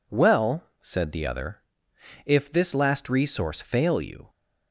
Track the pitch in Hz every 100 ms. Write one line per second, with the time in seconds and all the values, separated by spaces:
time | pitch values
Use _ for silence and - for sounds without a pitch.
0 | _ 107 180 151 110 160 _ _ - 92
1 | 80 80 71 65 73 - _ _ _ _
2 | - - - 143 143 165 180 139 139 139
3 | - 131 143 - 82 - - 123 165 123
4 | 71 - - _ _ _ _